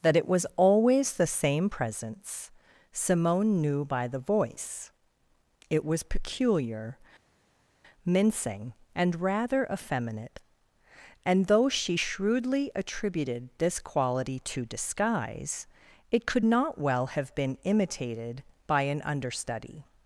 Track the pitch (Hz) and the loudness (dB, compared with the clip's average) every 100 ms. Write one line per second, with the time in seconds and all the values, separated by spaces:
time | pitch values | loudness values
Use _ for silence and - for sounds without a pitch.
0 | 165 160 - 180 - - 190 208 233 269 | 6 4 4 0 0 4 6 6 6 4
1 | 269 - 165 - 143 147 196 - 117 107 | 2 0 0 2 0 2 -2 -2 -4 -4
2 | 110 110 - - - - _ _ _ - | -10 -12 -12 -14 -14 -20 _ _ _ -6
3 | - 175 170 180 214 190 151 143 143 127 | 0 2 4 4 4 2 2 0 -2 -2
4 | 123 131 127 208 117 - - - - _ | -2 -4 0 0 0 -4 -12 -12 -16 _
5 | _ _ _ _ _ _ _ 156 156 160 | _ _ _ _ _ _ _ -2 0 -4
6 | - - - - 254 185 120 110 110 - | 0 0 0 0 2 2 0 -6 -8 -12
7 | - - _ _ _ _ _ _ - _ | -20 -20 _ _ _ _ _ _ -20 _
8 | 175 180 214 - 120 101 120 - _ - | 0 4 4 2 -6 -6 -12 -14 _ 0
9 | 180 165 190 202 240 269 254 190 - 131 | 0 2 0 0 0 0 0 -4 -4 -4
10 | 117 110 117 - _ _ _ _ _ - | -2 -6 -10 -16 _ _ _ _ _ -20
11 | - - - 185 185 214 269 - - 175 | -20 -6 2 2 6 4 4 0 -2 -2
12 | - - 202 247 247 277 285 - - - | -2 -2 0 0 0 -2 -2 -4 -6 -4
13 | 208 175 131 120 127 - 170 - - 151 | -4 -2 -4 -4 -8 -2 -2 -2 -4 0
14 | 127 127 131 131 - 139 117 107 - - | 0 0 -2 -6 -6 -6 -6 -6 -6 -2
15 | 214 208 113 113 147 - - - - - | 0 0 -4 -8 -10 -10 -12 -20 -20 -20
16 | _ 233 - 254 226 233 302 - 143 123 | _ 0 2 2 4 4 2 -2 0 0
17 | 127 151 131 - 135 131 180 214 190 - | 0 -4 -4 -2 -2 -2 0 2 0 -4
18 | 123 113 117 123 - _ - 147 139 147 | -6 -6 -8 -12 -16 _ 0 2 2 -2
19 | - 143 127 - - 117 - 156 - _ | -4 -4 -4 -6 -6 -8 -8 -16 -18 _